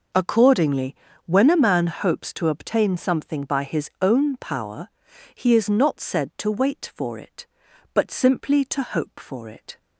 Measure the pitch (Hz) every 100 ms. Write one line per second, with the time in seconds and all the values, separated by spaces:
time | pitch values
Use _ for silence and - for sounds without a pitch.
0 | _ 185 180 226 262 247 151 139 131 -
1 | _ _ - 185 254 349 233 175 170 -
2 | 196 - - - 160 151 - 233 214 180
3 | - 165 - 147 135 139 139 156 147 _
4 | 185 247 294 262 - 135 104 107 190 _
5 | _ - - _ 240 233 214 208 285 -
6 | - 175 139 - 208 208 269 - - _
7 | 127 110 110 - - _ _ _ _ -
8 | 196 - 254 262 - 285 262 - 254 185
9 | - - - 131 113 - - - _